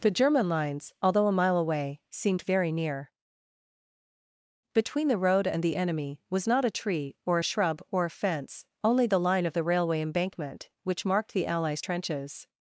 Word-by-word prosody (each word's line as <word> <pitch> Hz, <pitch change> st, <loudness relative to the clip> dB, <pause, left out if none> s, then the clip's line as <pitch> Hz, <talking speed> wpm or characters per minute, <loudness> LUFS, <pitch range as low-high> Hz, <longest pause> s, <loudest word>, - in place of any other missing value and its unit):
The 215 Hz, -, +4 dB
German 260 Hz, 0 st, +4 dB
lines, 150 Hz, -3 st, -3 dB
although 210 Hz, +2 st, +4 dB
a 190 Hz, -3 st, +3 dB
mile 180 Hz, -1 st, +4 dB
away, 150 Hz, -3 st, -1 dB
seemed 190 Hz, -3 st, -1 dB
very 185 Hz, -3 st, +1 dB
near. 150 Hz, -4 st, -4 dB, 1.6 s
Between 290 Hz, +7 st, +1 dB
the 250 Hz, -6 st, +3 dB
road 185 Hz, +1 st, +3 dB
and 165 Hz, -1 st, -1 dB
the 165 Hz, -3 st, +1 dB
enemy 155 Hz, -5 st, -3 dB
was 190 Hz, 0 st, -1 dB
not 250 Hz, +3 st, +3 dB
a 240 Hz, -, +3 dB
tree 165 Hz, -9 st, -3 dB
or 175 Hz, -1 st, +3 dB
a 170 Hz, -, 0 dB
shrub 165 Hz, -7 st, +1 dB
or 180 Hz, -2 st, +1 dB
a 170 Hz, -, -2 dB
fence 160 Hz, -6 st, -4 dB, 0.2 s
only 240 Hz, +3 st, +5 dB
the 195 Hz, -5 st, +3 dB
line 180 Hz, 0 st, +2 dB
of 165 Hz, -, -3 dB
the 170 Hz, -2 st, 0 dB
railway 170 Hz, -2 st, +1 dB
embankment 155 Hz, -2 st, -4 dB, 0.2 s
which 185 Hz, +1 st, -3 dB
marked 200 Hz, +3 st, +1 dB
the 185 Hz, -4 st, 0 dB
Allies' 160 Hz, -3 st, -1 dB
trenches. 155 Hz, -6 st, -5 dB
175 Hz, 180 wpm, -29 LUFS, 160-195 Hz, 1.6 s, only